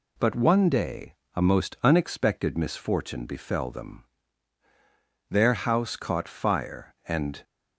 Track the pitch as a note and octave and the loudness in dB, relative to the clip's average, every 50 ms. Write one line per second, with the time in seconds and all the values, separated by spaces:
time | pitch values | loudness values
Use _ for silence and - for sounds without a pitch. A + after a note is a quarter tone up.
0 | _ _ _ - - A2+ - A#2 A#2 D3+ F#3 G3+ G3+ F3 C#3+ A#2 F2 C2+ A1+ A1 | _ _ _ 0 0 0 2 2 4 4 6 6 4 4 2 2 0 -2 -6 -10
1 | - - _ _ _ _ _ F2+ F2+ F#2 F#2+ F#2+ F2+ - - _ - B2 D#3 F3 | -12 -16 _ _ _ _ _ 2 4 4 4 4 2 -2 -6 _ 4 4 4 4
2 | E3 - - - - A2 G2 _ - D#2+ C#2 D#2+ D#2+ D2 - - - - G2+ E2 | 2 -2 -6 -2 -2 -2 0 _ -4 -2 -2 -2 -4 -4 -6 -8 -4 -2 -2 -2
3 | - - - B1 A#1+ B1 D#2 - - - G#2 D#2 C2 B1 A#1 A#1 A1 G#1 G#1 G#1+ | -2 -6 -8 -8 -8 -8 -10 -12 -6 -6 -4 -4 -4 -6 -8 -10 -12 -12 -16 -18
4 | - _ _ _ _ _ _ _ _ _ _ _ _ _ _ _ _ _ _ _ | -20 _ _ _ _ _ _ _ _ _ _ _ _ _ _ _ _ _ _ _
5 | _ _ _ _ _ _ F#2 G2+ A2 A#2+ A#2+ F#2+ - B2 A#2 A#2 A#2+ - - - | _ _ _ _ _ _ 2 4 4 4 2 0 0 0 0 0 0 -4 -8 -12
6 | - - F#2 E2 E2 - - - - G#2+ G2 D#2 A#1+ - - B1+ - - _ _ | -4 -2 -2 -2 -4 -6 -12 -4 -2 0 0 0 -4 -8 -12 -14 -16 -20 _ _
7 | _ - E2 D#2+ D2 C#2+ C#2 - - _ _ _ _ _ _ | _ -4 -4 -2 -2 -4 -6 -10 -16 _ _ _ _ _ _